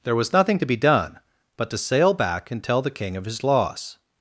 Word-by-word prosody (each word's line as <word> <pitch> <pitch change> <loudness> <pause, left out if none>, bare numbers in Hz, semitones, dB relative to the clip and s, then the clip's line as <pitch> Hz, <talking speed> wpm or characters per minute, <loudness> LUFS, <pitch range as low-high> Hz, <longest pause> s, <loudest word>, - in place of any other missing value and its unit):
There 120 -1 -1
was 115 +6 -1
nothing 190 +2 +4
to 160 - -2
be 125 -4 0
done 130 - +2 0.4
but - - -4
to - - -5
sail 175 +10 +3
back 190 - -3
and 115 -3 -8
tell 125 +1 0
the 145 - -3
king 100 -8 -8
of 95 - -9
his 110 +1 -8
loss. 135 -1 -1
130 Hz, 245 wpm, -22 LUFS, 115-150 Hz, 0.4 s, nothing